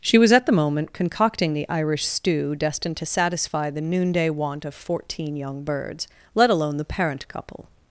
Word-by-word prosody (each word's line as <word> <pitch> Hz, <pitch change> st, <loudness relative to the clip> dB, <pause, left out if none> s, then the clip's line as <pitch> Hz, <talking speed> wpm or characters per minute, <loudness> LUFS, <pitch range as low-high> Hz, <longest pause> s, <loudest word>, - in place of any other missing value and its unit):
She 230 Hz, -, +6 dB
was 230 Hz, 0 st, +8 dB
at 250 Hz, +1 st, +7 dB
the -, -, +4 dB
moment 150 Hz, -5 st, +1 dB
concocting 180 Hz, -1 st, 0 dB
the 150 Hz, 0 st, -4 dB
Irish 155 Hz, -3 st, 0 dB
stew 150 Hz, -5 st, 0 dB
destined 155 Hz, +2 st, -3 dB
to 165 Hz, -, -6 dB
satisfy 160 Hz, -3 st, 0 dB
the 150 Hz, +1 st, -6 dB
noonday 175 Hz, 0 st, +1 dB
want 150 Hz, 0 st, -5 dB
of 145 Hz, -, -8 dB
fourteen 160 Hz, -3 st, -6 dB
young 140 Hz, 0 st, -8 dB
birds, 145 Hz, +1 st, -5 dB, 0.3 s
let 240 Hz, +2 st, +6 dB
alone 155 Hz, -7 st, +1 dB
the 150 Hz, -, -3 dB
parent 150 Hz, -4 st, -3 dB
couple. -, -, -13 dB
155 Hz, 180 wpm, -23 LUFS, 150-175 Hz, 0.3 s, was